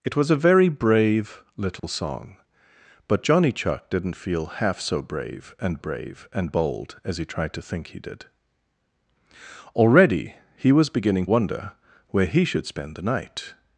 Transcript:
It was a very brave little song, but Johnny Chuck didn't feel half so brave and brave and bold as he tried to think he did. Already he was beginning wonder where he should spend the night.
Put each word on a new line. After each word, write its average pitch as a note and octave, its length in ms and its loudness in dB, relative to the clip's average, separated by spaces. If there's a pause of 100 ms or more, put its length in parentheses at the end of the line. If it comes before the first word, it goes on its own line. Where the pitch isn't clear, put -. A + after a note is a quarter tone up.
It - 120 -6
was D3 160 2
a D#3 160 2
very F#3 200 6
brave A2 760 2 (140)
little F#2+ 300 -6
song, C#2+ 500 -8 (680)
but G2+ 140 2
Johnny D#3 300 2
Chuck - 400 -6
didn't F2+ 240 -2
feel E2 420 -6
half G2+ 240 -2
so D2 220 -4
brave B1+ 560 -10
and E2 200 -4
brave C#2 560 -10
and F2+ 200 -4
bold D2 540 -4
as F2 140 -6
he D#2+ 80 -6
tried D#2+ 260 -6
to E2 80 -10
think - 280 -10
he - 100 -16
did. - 260 -16 (1500)
Already A#2 600 4 (220)
he C3 160 4
was D3+ 160 4
beginning F#2+ 380 0
wonder G2 480 -2 (360)
where F#2+ 180 2
he C#3 180 2
should - 220 -4
spend D2 300 -10
the D#2+ 60 -10
night. - 520 -6 (220)